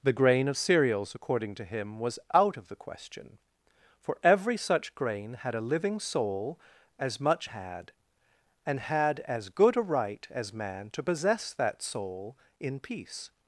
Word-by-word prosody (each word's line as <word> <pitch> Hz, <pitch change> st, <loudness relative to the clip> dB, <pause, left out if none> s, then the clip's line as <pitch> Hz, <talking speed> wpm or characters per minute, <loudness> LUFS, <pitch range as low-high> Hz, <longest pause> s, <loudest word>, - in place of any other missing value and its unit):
The 135 Hz, -2 st, +4 dB
grain 130 Hz, +1 st, +6 dB
of 140 Hz, -1 st, -1 dB
cereals, 135 Hz, -, +4 dB
according 110 Hz, -5 st, -3 dB
to -, -, -10 dB
him, 105 Hz, -1 st, -7 dB
was 120 Hz, 0 st, -3 dB, 0.2 s
out 200 Hz, 0 st, +7 dB
of -, -, -15 dB
the -, -, -11 dB
question, -, -, -15 dB, 0.6 s
for 480 Hz, -, -4 dB
every 215 Hz, +4 st, +6 dB
such 175 Hz, -5 st, 0 dB
grain 105 Hz, +3 st, -4 dB
had 125 Hz, -, -4 dB
a 115 Hz, -, -3 dB
living 165 Hz, -, -1 dB
soul 105 Hz, -, -3 dB, 0.4 s
as 130 Hz, -6 st, -3 dB
much 155 Hz, +4 st, +2 dB
had, 90 Hz, -6 st, -11 dB, 0.7 s
and 140 Hz, -2 st, -1 dB
had 150 Hz, 0 st, +1 dB
as 110 Hz, -5 st, -6 dB
good 220 Hz, -, +6 dB
a 240 Hz, -, +4 dB
right 145 Hz, -, -2 dB
as 115 Hz, -4 st, -6 dB
man 100 Hz, -1 st, -8 dB
to 155 Hz, -, -5 dB
possess 180 Hz, +7 st, +1 dB
that -, -, -2 dB
soul 100 Hz, +5 st, -7 dB, 0.2 s
in 135 Hz, -1 st, -6 dB
peace. -, -, -10 dB
130 Hz, 165 wpm, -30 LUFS, 105-160 Hz, 0.7 s, out